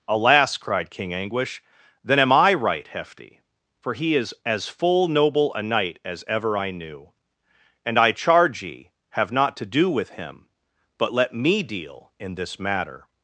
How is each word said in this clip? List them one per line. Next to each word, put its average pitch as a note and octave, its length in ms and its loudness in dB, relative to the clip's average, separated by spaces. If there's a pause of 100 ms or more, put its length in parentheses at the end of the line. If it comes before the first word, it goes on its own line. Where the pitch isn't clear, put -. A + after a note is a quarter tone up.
'Alas,' B2 500 6
cried F#2 320 -4
King F#2 240 -8
Anguish, G2+ 480 -6 (420)
'then C3+ 160 2
am C3 120 4
I E3+ 220 6
right G2+ 340 -2
hefty, - 520 -14 (400)
for B2 140 -8
he D3+ 220 -2
is A#2+ 180 0 (120)
as A2 220 -2
full F3+ 400 0
noble D3 460 2
a G#2+ 100 -6
knight G#2+ 400 -2
as F2 240 -10
ever G#2+ 300 -2
I G2 160 -4
knew; D#2+ 400 -14 (720)
and A#2 140 0
I A2+ 120 6
charge E3 520 2
ye, C2+ 280 -16 (200)
have A2 220 -2
not C3+ 260 0
to A2+ 80 -8
do D3 240 0
with A2+ 200 -2
him, C#2+ 360 -14 (520)
but A2 140 0
let B2 220 0
me E3+ 280 0
deal D#2+ 560 -12
in F#2 160 -10
this F2 240 -8
matter.' F2+ 480 -6 (160)